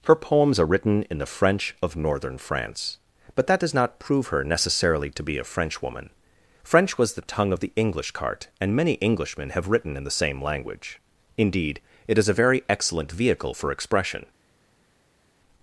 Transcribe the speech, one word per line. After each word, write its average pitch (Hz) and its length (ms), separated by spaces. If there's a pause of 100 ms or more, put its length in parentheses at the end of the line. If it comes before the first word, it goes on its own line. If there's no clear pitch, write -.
Her 160 100
poems 147 440
are 82 60
written 101 460
in 80 80
the 69 80
French - 540
of 85 140
northern 71 440
France; - 580 (380)
but 131 100
that 190 140
does 170 140
not 123 260
prove 139 280
her 69 160
necessarily 78 680
to - 100
be 76 160
a 62 60
Frenchwoman. 67 680 (540)
French 180 340
was 120 160
the - 80
tongue 101 320
of 87 80
the - 160
English 98 360
Cart, - 360 (140)
and 101 140
many 156 260
Englishmen 82 480
have 87 180
written 80 300
in 69 80
the - 140
same 69 220
language. 67 600 (360)
Indeed, 92 440 (260)
it 107 100
is 107 120
a 98 100
very 127 300
excellent 80 420
vehicle 85 420
for 73 180
expression. - 540 (1400)